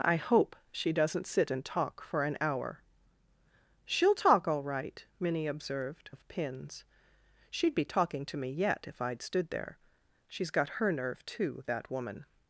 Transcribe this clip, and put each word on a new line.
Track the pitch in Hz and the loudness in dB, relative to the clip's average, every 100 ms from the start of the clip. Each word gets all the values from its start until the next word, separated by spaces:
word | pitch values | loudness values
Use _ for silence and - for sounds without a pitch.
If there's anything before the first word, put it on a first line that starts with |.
"I | - | 4
hope | 170 - 233 - - _ | 2 6 6 6 -2 _
she | - 165 | -4 0
doesn't | 160 156 175 - | 2 2 0 0
sit | - 156 | 2 2
and | 131 | 0
talk | - - 147 - | -2 -2 -2 -4
for | - 160 | -4 0
an | 143 - | 0 0
hour." | 156 135 120 - _ _ _ _ _ _ _ _ _ _ | 0 0 -4 -8 _ _ _ _ _ _ _ _ _ _
"She'll | - - 370 | -6 2 4
talk, | 403 381 208 165 | 6 6 6 6
all | 151 | 0
right," | 139 135 151 - - _ | 0 -4 -4 -10 -20 _
Minnie | 175 165 | -2 0
observed, | 156 151 - 139 131 165 - | -2 -4 -4 -4 -4 -8 -16
of | - _ | -20 _
pins. | - 147 131 143 - - _ _ _ _ _ _ | -4 -4 -6 -12 -16 -20 _ _ _ _ _ _
"She'd | - 339 | 0 0
be | 254 | 2
talking | 143 196 170 139 | 0 0 0 -2
to | 143 147 | -6 -6
me | 131 | -4
yet | 143 202 - - | 0 0 0 -6
if | - | -6
I'd | 123 120 | -4 -4
stood | - 185 165 | -2 -2 -2
there. | 57 - - _ _ _ _ _ | -6 -6 -14 _ _ _ _ _
She's | - 170 | -8 -2
got | - 143 - | 0 0 0
her | 214 | 0
nerve, | 151 127 - - | 0 -2 -6 -12
too, | - 175 117 - | -2 -2 -2 -4
that | 117 - | -4 -4
woman." | 131 117 101 143 _ | -6 -6 -8 -14 _